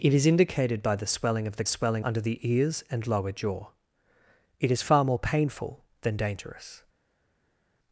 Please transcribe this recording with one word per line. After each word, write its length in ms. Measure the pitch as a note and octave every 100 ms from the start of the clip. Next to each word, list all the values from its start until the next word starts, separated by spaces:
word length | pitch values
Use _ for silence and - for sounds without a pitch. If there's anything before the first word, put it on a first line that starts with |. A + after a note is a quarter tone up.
It 140 | D3
is 100 | C#3
indicated 560 | D3 E3+ F3+ - B2+ A2
by 140 | A2
the 100 | G2+
swelling 400 | G#2 - A#2+ A2+
of 120 | A2 G#2
the 60 |
swelling 400 | G#2 - A#2 A2
under 180 | A#2 A2+
the 180 | A2 A#2
ears 400 | A#2+ A#2+ D3+ D#3+ -
and 160 | A#2 A2+
lower 260 | G#2+ G2
jaw. 380 | G2 G#2+ F#2 G2+ _ _ _ _ _ _ _ _ _
It 120 | B2+
is 120 | B2
far 200 | - D3
more 160 | C3+ B2
painful 640 | - D3+ D3 - - C3 _ _
than 120 | A2+
dangerous. 680 | G#2 G#2+ G2 - - - - _ _ _ _ _ _ _ _ _ _ _